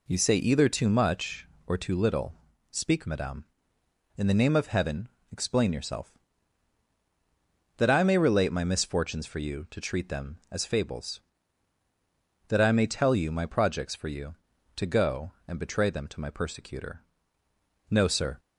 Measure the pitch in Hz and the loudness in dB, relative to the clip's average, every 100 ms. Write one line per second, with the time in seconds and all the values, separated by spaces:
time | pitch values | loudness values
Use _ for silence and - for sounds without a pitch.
0 | - 90 - 104 117 139 143 - 110 113 | -4 0 2 4 4 4 4 4 2 4
1 | 101 87 - - - - - 90 - 90 | 2 0 -6 -12 -16 -20 -6 -4 -2 0
2 | 110 73 58 - _ _ _ - - 165 | 0 0 -6 -12 _ _ _ -8 -2 -2
3 | - 78 69 69 - _ _ _ _ _ | -2 -6 -6 -10 -16 _ _ _ _ _
4 | _ - 98 101 131 156 - 107 78 78 | _ -2 2 4 4 2 2 -2 0 -4
5 | 113 _ _ - - 123 110 76 - 57 | -10 _ _ -10 -2 2 2 0 -6 -10
6 | - _ _ _ _ _ _ _ _ _ | -10 _ _ _ _ _ _ _ _ _
7 | _ _ _ _ _ _ _ - 117 143 | _ _ _ _ _ _ _ 0 4 4
8 | 185 185 156 101 92 87 87 92 - 87 | 4 4 4 4 4 2 0 0 0 -2
9 | 78 80 - 80 76 71 78 - - 92 | -2 -4 -6 -6 -6 -6 -10 -12 -4 -4
10 | - 71 69 82 _ - - 113 82 - | -4 -6 -8 -12 _ -8 -2 -2 -2 -8
11 | - - _ _ _ _ _ _ _ _ | -10 -14 _ _ _ _ _ _ _ _
12 | _ _ _ _ _ 104 107 113 110 - | _ _ _ _ _ 4 6 4 2 2
13 | 135 120 78 82 82 - 101 - 67 - | 2 4 2 -2 -2 0 0 0 -8 -8
14 | 78 71 71 80 _ _ _ - 92 110 | -8 -8 -10 -14 _ _ _ -8 -2 0
15 | 85 65 78 _ - 85 80 - 104 78 | 0 -2 -10 _ -12 -8 -6 -2 -2 -2
16 | 71 - 73 - 80 - - 65 - - | -8 -10 -10 -6 -6 -6 -12 -12 -10 -14
17 | _ _ _ _ _ _ _ _ _ 107 | _ _ _ _ _ _ _ _ _ 2
18 | 92 - 71 73 _ | 4 2 -4 -6 _